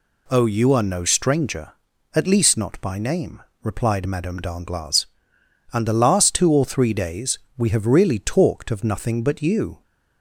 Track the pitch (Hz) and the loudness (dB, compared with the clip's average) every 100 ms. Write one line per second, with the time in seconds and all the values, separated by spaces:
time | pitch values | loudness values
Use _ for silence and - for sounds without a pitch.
0 | _ _ _ 127 117 104 127 131 101 90 | _ _ _ 2 2 2 4 4 0 -2
1 | 87 - - 156 135 82 76 _ _ _ | -2 0 0 0 -2 -6 -12 _ _ _
2 | _ 160 180 202 - - 95 - 98 95 | _ -2 2 4 4 2 -2 -6 -8 -6
3 | 117 175 110 - _ _ 110 - 117 101 | -4 -4 -6 -12 _ _ -8 -2 0 0
4 | 95 92 90 87 90 85 87 87 73 - | -2 -4 -6 -6 -8 -8 -8 -8 -4 -4
5 | - _ _ _ _ _ - 117 113 113 | -4 _ _ _ _ _ -6 -2 0 4
6 | 123 196 - - 175 147 127 - 120 104 | 4 4 2 2 4 4 2 0 0 0
7 | 87 87 131 - _ - 117 107 104 147 | -4 -6 -8 -8 _ -4 0 0 4 4
8 | 202 107 - - 151 - - 104 113 98 | 4 0 0 2 2 0 -8 -4 -4 -4
9 | 117 117 120 151 151 214 90 82 _ _ | -4 -2 -2 -2 -2 -2 -4 -10 _ _
10 | _ _ | _ _